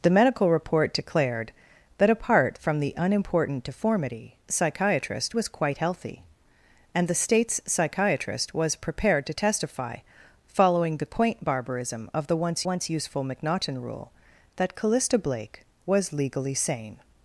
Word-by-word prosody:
The 175 - +6
medical 215 0 +6
report 160 -1 +2
declared 120 -9 -1 0.5
that 200 +2 +7
apart 225 -1 +4
from 155 -2 -1
the 140 -1 -2
unimportant 170 -8 0
deformity 135 - -3
psychiatrist 190 +7 0
was 230 -2 -1
quite 145 -3 -2
healthy. 165 - -4 0.7
And 175 0 +2
the 175 - 0
State's 225 +6 +3
psychiatrist 185 +4 0
was 160 -1 +1
prepared 165 -3 0
to 155 - -5
testify, 210 0 -1 0.6
following 170 -5 +4
the 150 - -4
quaint 230 -1 0
barbarism 125 -3 -4
of 155 -2 -3
the 170 - +1
once 170 +1 -1
once 180 -2 -2
useful 145 -3 -3
McNaughton 150 0 -3
Rule, - - -11 0.5
that 185 0 -1
Callista 245 +3 +3
Blake 120 - -6 0.2
was 195 0 +2
legally 135 -1 -3
sane. 120 -7 -2
165 Hz, 135 wpm, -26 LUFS, 140-195 Hz, 0.7 s, that